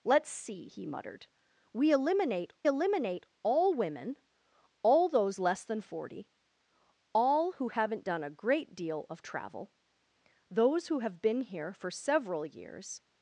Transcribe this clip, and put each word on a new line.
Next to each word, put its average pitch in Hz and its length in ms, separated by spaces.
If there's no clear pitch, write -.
"Let's 285 260
see," - 380
he - 200
muttered. - 400
"We 285 200
eliminate 277 600
eliminate 277 600
all 330 320
women, 170 420
all 311 260
those 208 320
less 185 260
than 220 160
forty, - 460
all 294 400
who 247 160
haven't 220 360
done 170 180
a 147 80
great 220 440
deal 160 360
of 165 100
travel, - 500
those 254 360
who 294 140
have 196 200
been 233 220
here 185 320
for 185 160
several 185 560
years." - 560